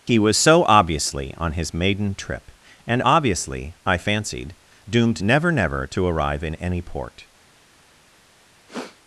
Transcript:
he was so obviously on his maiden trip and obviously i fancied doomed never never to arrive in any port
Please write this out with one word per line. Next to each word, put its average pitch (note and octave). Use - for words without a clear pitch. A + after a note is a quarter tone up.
he A#2+
was G#2+
so D#3+
obviously D2+
on E2
his D#2+
maiden G2
trip -
and A#2+
obviously E2+
i F#2
fancied F2+
doomed A#2
never D3+
never C#2+
to F#2
arrive D2+
in D#2
any F2
port -